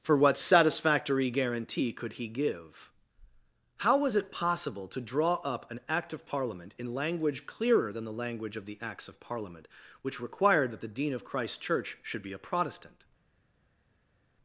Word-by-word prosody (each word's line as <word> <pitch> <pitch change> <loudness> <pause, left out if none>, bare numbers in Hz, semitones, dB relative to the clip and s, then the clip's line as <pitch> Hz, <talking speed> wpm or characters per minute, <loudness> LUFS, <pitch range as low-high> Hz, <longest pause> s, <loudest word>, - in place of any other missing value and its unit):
For 155 -2 +4
what 140 -1 +6
satisfactory 150 -5 +6
guarantee 120 -2 -1
could 115 -3 -8
he 120 - -7
give? 110 - -5 0.9
How - - +5
was 280 -5 +1
it 200 -2 0
possible 170 - 0
to 130 - -7
draw 150 +9 +1
up 135 -4 -5
an 120 +1 -9
Act 160 +1 -1
of 155 - -9
Parliament 110 -9 -6
in 120 0 -7
language 145 0 -2
clearer 230 - +2
than 115 +2 -7
the 110 - -8
language 110 -2 -6
of 105 -2 -9
the 105 0 -11
Acts 110 -4 -6
of 100 - -19
Parliament 100 -9 -10 0.4
which 135 -2 -2
required 145 +1 +3
that 110 - -12
the 115 - -7
Dean 140 +6 -3
of 125 - -7
Christ - - -3
Church - - -1
should 115 - -6
be 100 0 -9
a 95 - -11
Protestant? 175 - -5
125 Hz, 170 wpm, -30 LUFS, 110-155 Hz, 0.9 s, what